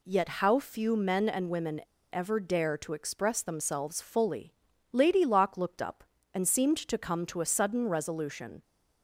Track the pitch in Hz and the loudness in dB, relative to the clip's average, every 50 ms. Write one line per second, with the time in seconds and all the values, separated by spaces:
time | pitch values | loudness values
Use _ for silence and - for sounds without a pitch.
0 | _ 185 185 190 170 - - - 196 196 226 277 - - - 226 220 220 233 220 | _ 0 0 0 0 0 -2 0 4 4 4 4 2 -4 -6 -2 0 0 2 2
1 | 196 185 185 196 208 220 - 190 185 170 175 170 165 156 156 151 - _ _ _ | 2 2 2 2 2 0 0 -2 -2 -2 -2 -2 -2 -4 -6 -6 -10 _ _ _
2 | _ _ - 175 180 196 214 220 190 165 180 170 160 156 147 147 - - 156 147 | _ _ -6 -6 -2 -2 -2 -4 -2 0 0 0 2 0 -2 -4 -6 -8 -8 -6
3 | - - - - 196 214 233 - - - 165 156 - - 160 143 143 151 170 - | -6 -10 -4 -2 -2 0 0 -2 -6 -6 -6 -6 -4 -4 -4 -4 -4 -6 -8 -10
4 | - - - 226 226 196 151 113 - - _ _ _ _ _ _ _ _ - 240 | -10 -2 0 0 2 2 0 -6 -8 -14 _ _ _ _ _ _ _ _ 4 4
5 | 277 339 370 381 349 262 214 190 190 - - 185 180 170 _ - - - - _ | 6 6 6 4 4 6 6 6 4 4 2 -4 -4 -4 _ -6 -8 -8 -8 _
6 | - _ _ _ _ _ - 190 185 175 - 254 262 285 320 - - - 233 214 | -20 _ _ _ _ _ -4 -2 0 2 2 4 4 4 2 0 0 -4 -4 -4
7 | - - 175 170 175 - - 180 160 - - - 202 208 214 247 240 220 170 156 | -2 -2 -2 -2 -2 -4 -4 -4 -2 0 2 0 0 0 0 -2 0 0 0 -2
8 | 151 - 165 160 156 143 - - 127 110 - - _ _ _ _ _ _ _ _ | -2 -4 -4 -4 -4 -6 -6 -10 -12 -12 -14 -16 _ _ _ _ _ _ _ _